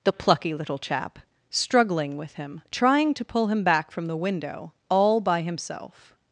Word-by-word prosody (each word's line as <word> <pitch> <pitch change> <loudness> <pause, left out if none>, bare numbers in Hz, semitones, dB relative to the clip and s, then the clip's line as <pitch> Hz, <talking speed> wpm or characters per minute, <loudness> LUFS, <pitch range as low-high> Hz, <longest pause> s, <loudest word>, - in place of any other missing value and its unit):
"The 195 - +3
plucky 175 -4 +2
little 150 -2 -6
chap! - - -5 0.3
Struggling 170 - +2
with 150 -1 -11
him! 150 +1 -12
Trying 285 +4 +4
to 240 - -7
pull 230 -2 -1
him 215 -1 0
back 160 -3 +3
from 170 -2 -7
the 165 - -5
window! 165 -3 -5 0.2
All 205 +4 +4
by 175 -5 0
himself!" 170 -2 -9
175 Hz, 170 wpm, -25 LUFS, 155-215 Hz, 0.3 s, Trying